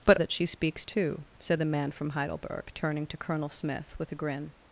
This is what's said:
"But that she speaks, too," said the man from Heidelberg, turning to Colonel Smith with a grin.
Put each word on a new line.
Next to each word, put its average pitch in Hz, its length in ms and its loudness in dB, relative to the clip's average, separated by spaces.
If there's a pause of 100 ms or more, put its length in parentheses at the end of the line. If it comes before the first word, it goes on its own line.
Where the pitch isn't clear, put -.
"But 202 120 10
that - 160 0
she 175 140 0
speaks, - 380 -2
too," 160 380 0 (160)
said 160 220 2
the 160 60 2
man 147 260 0
from 147 200 -4
Heidelberg, - 640 -4
turning 151 320 -2
to - 100 -10
Colonel 151 320 -2
Smith - 500 -4
with 160 140 -6
a - 20 -6
grin. 147 380 -4 (180)